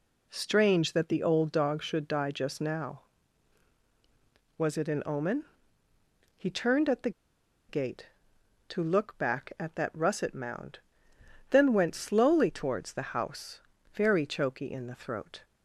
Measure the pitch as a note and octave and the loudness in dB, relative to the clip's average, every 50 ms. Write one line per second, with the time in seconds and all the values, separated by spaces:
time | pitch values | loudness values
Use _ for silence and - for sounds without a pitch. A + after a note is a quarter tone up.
0 | _ _ _ _ _ _ - - - - - G#3 G#3+ G#3 F#3+ E3+ D#3+ - - E3+ | _ _ _ _ _ _ -12 -12 -6 2 4 4 6 6 4 4 2 2 0 -2
1 | D#3+ _ E3 D#3 - E3+ D#3+ D#3+ D#3+ D#3 - D#3+ D3 C#3+ D3+ D3+ - - - D#3+ | 0 _ -2 0 2 2 4 4 2 2 0 0 0 0 -2 -4 -6 -4 -4 -4
2 | D3 _ D3+ D3 C#3+ C#3 C#3+ - C3+ C3+ - - D3+ D3+ D#3 D#3+ D3 B2+ - C3+ | -4 _ -2 -2 -2 -4 -2 -4 -4 -4 -4 -4 -4 -4 -4 -4 -6 -8 -10 -14
3 | _ _ _ _ _ _ _ _ _ _ _ _ _ _ _ _ _ _ _ _ | _ _ _ _ _ _ _ _ _ _ _ _ _ _ _ _ _ _ _ _
4 | _ _ _ _ _ _ _ _ _ _ _ - D#3+ D#3 - D#3+ D3+ E3 D3+ C#3+ | _ _ _ _ _ _ _ _ _ _ _ -2 -2 0 0 -2 -2 -2 -2 -2
5 | - - D3+ C#3+ D3+ F3 A#3 D4 D#4+ - _ _ _ _ _ _ _ _ _ _ | -2 -2 -4 -2 0 0 -2 -2 -4 -8 _ _ _ _ _ _ _ _ _ _
6 | _ _ _ _ _ _ _ _ - F#3 F3+ - - A#3+ B3+ C#4+ D#4 D4 B3 - | _ _ _ _ _ _ _ _ -6 -6 -4 0 0 2 4 4 4 2 0 0
7 | - B3 - _ _ _ _ _ _ _ _ _ _ _ - D3+ C3+ A#2+ A2+ - | -2 -6 -6 _ _ _ _ _ _ _ _ _ _ _ -2 -2 -2 -2 -6 -10
8 | - - _ _ _ _ _ _ _ _ _ _ _ _ - F#3+ E3 D#3+ F3 G3+ | -18 -20 _ _ _ _ _ _ _ _ _ _ _ _ -4 -4 0 2 2 2
9 | A3 - - _ D#3 B2 A#2+ C3+ - - - - E3 D#3 _ - D3+ - - D#3 | 2 0 -6 _ 0 0 0 -2 -4 -14 -10 -8 -8 -8 _ -4 -4 -4 -2 0
10 | D#3+ F#3 G#3 - - - - C3+ B2 A#2+ A#2 - - C#3 - - _ _ _ _ | 0 0 0 0 -4 -4 -4 -6 -8 -8 -8 -10 -12 -14 -16 -18 _ _ _ _
11 | _ _ _ _ - - - - - - - C4+ C#4+ C#4 A3+ G3+ F3 D#3+ - - | _ _ _ _ -20 -20 -20 -20 -4 4 6 6 6 6 6 4 2 2 0 -8
12 | - - G3+ G#3+ A#3 C#4+ E4+ E4 B3 D#3+ - - - C3+ A#2+ F2+ - - - - | -6 0 4 4 6 6 6 4 4 2 0 -2 -2 -2 -2 -2 -6 -8 -8 -8
13 | C3+ - - B2 G#2+ - - - - - - - _ _ _ _ _ - _ - | -8 -4 -2 -4 -4 -4 -6 -12 -14 -14 -18 -20 _ _ _ _ _ -14 _ 0
14 | G#3 A3 G#3 E3+ C#3+ - - - D3 C3 C3 - C#3+ B2+ - C3 B2 A#2+ B2 - | 2 2 4 2 0 -2 -2 -2 -2 -2 -2 -6 -10 -8 -8 -8 -8 -10 -12 -12
15 | - - A#2+ G2+ - - - - - _ _ _ | -8 -6 -6 -6 -8 -10 -18 -20 -20 _ _ _